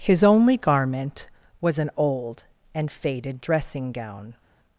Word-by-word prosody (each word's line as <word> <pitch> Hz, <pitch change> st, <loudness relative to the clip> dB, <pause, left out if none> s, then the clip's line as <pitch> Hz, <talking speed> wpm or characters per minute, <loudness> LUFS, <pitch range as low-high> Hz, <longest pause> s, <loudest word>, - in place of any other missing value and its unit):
His 190 Hz, -2 st, +4 dB
only 225 Hz, +5 st, +7 dB
garment 135 Hz, -, -1 dB, 0.3 s
was 170 Hz, -2 st, 0 dB
an 150 Hz, -2 st, -2 dB
old 130 Hz, -6 st, -3 dB, 0.3 s
and 155 Hz, -2 st, -4 dB
faded 135 Hz, -3 st, -6 dB
dressing 140 Hz, -2 st, -3 dB
gown. 110 Hz, -2 st, -12 dB
140 Hz, 125 wpm, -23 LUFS, 125-160 Hz, 0.3 s, only